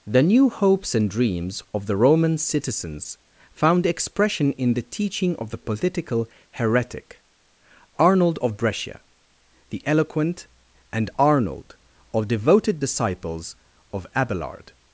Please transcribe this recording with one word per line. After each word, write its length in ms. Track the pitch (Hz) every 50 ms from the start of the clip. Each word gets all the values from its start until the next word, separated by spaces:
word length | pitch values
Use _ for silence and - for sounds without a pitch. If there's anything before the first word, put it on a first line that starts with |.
| _
The 160 | - 107 127 143
new 260 | 175 214 254 277 247
hopes 460 | - - 202 190 196 190 - - -
and 140 | 113 107 101
dreams 520 | 90 113 123 110 92 87 87 92 101 - - _ -
of 100 | 104 101
the 100 | 101 104
Roman 420 | 98 113 139 156 165 165 160 160 156
citizens 800 | - - - 147 - 135 113 - - 82 76 73 - - - _ _ _ _ _ - _ _
found 320 | - 156 160 175 180 175
expression 640 | 170 170 - - - _ - 208 208 - - 151 139 135
in 200 | - 131 123 117
the 80 | 120
teaching 540 | 117 _ - - 208 196 - - 185 180 170
of 160 | - 117 107
the" 80 | - -
political 680 | _ - 107 107 - 180 180 - - - 120 117 113 - _ _ _ _
heretic," 720 | - - 120 110 110 123 120 - - - _ _ - _ _ _ _ _ _ _ _ _ _ _ - _ _ _ _ -
Arnold 400 | 151 180 190 190 180 170 160 -
of 160 | - 120 107
Brescia, 440 | 101 117 110 101 - - - - - _ _ _ _ _ _ _ _ _ _ _ _ _ _
the 120 | - 147 -
eloquent 600 | - 151 156 151 - - 156 151 165 175 - - _ _ _ _ _ _ _ _ _ -
and 160 | 110 110 - -
Arnold 600 | - 139 151 151 139 113 82 67 - - _ - _ _ _ _ _ _ _ -
of 140 | 113 110
devoted 520 | 104 120 107 104 139 185 220 - 220 190
disciples 760 | 147 - - - - 123 104 92 - - 85 82 82 80 - - _ _ _ _ _ _ _ -
of 120 | 98 85 - _
Abelard. 580 | 127 131 107 104 87 76 64 - - - - _ _ _ _